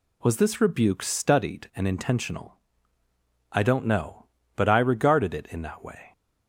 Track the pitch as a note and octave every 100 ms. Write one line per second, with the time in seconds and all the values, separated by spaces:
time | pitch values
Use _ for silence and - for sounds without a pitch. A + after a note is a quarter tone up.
0 | _ _ A#2 A2+ G#3+ - G#3 - A2 F#2+
1 | - - - C#3+ E2+ F2+ - - F#2+ F#2
2 | - B2 - - G2 _ _ _ _ _
3 | _ _ _ _ _ G2+ G#2 C3 A2 G#2
4 | D#2 - _ _ _ - G2+ A2 B2 A2+
5 | C#3 D#3 G2 D2+ - E2+ D#2 - - -
6 | - _ _ _